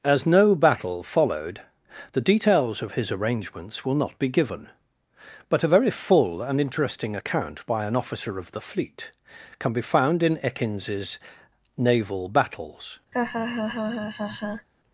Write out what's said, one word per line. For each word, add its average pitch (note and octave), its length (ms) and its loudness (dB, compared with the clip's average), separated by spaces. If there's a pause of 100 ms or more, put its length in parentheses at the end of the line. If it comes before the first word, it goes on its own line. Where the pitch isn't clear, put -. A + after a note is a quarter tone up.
As C#3+ 220 2
no G3 300 8
battle A#2 480 2
followed, F2+ 580 0 (520)
the C3 80 0
details E3+ 600 2
of A2 120 -8
his A#2 180 -2
arrangements G#2 720 -4
will C3 120 0
not C#3 220 -2
be C3 120 -2
given; B2 400 -2 (800)
but D#3 120 2
a E3 60 0
very G3+ 220 6
full G#2 520 2
and C3+ 160 -2
interesting B2+ 600 -2
account F#2+ 520 -6
by A2 200 -2
an A2 100 -2
officer A#2 420 -4
of F2+ 140 -12
the - 80 -10
fleet - 520 -8 (460)
can A#2+ 140 0
be A#2 80 -2
found D#3 420 2
in D#3+ 180 2
Ekins's G#2 800 -4 (600)
"Naval G#2 500 0
Battles." - 720 -4 (1900)